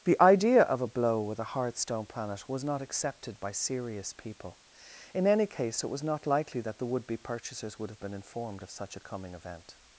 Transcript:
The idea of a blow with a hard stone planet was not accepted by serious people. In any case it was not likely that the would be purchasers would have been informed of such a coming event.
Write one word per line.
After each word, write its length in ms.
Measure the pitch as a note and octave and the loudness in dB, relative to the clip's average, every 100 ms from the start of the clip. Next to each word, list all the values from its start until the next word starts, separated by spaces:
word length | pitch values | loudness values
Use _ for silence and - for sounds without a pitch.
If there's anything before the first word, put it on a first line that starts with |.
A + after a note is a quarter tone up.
The 160 | - - | 4 8
idea 440 | F#3 G3 A3 B3 | 10 10 8 8
of 180 | - B2 | 6 2
a 60 | A#2+ | 0
blow 340 | B2+ A#2+ A2+ | 2 2 2
with 180 | G#2+ G#2+ | 0 -4
a 40 | |
hard 340 | A2 C3+ B2 - | -4 -2 -2 -4
stone 300 | - A2+ G#2+ | -4 -4 -4
planet 420 | B2+ G#2+ G2+ - | -8 -6 -8 -6
was 140 | C3 | -4
not 180 | C#3+ C#3+ | -2 -4
accepted 580 | C3+ - C#3+ - - G2+ | -4 -4 -4 -6 -12 -8
by 120 | G2 | -6
serious 640 | G#2 - B2+ A#2+ G#2 F#2 | -4 -2 -2 -4 -6 -8
people. 440 | - A2 G#2+ F#2 - _ - - - - | -10 -12 -12 -14 -16 _ -20 -20 -20 -6
In 140 | F#3+ F#3+ | 2 4
any 180 | G#3+ | 4
case 380 | G#3 - A#2 - | 2 0 -2 -2
it 40 | - | -6
was 160 | C#3 | -4
not 220 | D#3 D3+ | -4 -4
likely 360 | D3+ C#3+ D#3 B2 | 0 0 0 -6
that 160 | A2+ G#2+ | -6 -6
the 80 | |
would 200 | B2 B2+ | -2 -2
be 120 | A2+ A2+ | -4 -8
purchasers 600 | - A#2+ - B2 A2 - | -6 -8 -8 -10 -10 -8
would 120 | G#2+ | -10
have 100 | G#2+ | -8
been 140 | G2 | -10
informed 500 | G2+ - A#2+ A#2 G2 | -10 -10 -10 -8 -10
of 60 | G2 | -12
such 260 | - G2 | -12 -12
a 60 | F#2+ | -12
coming 320 | - G2 F#2 | -12 -10 -10
event. 420 | F2+ F2+ E2+ - - - | -12 -12 -14 -16 -20 -20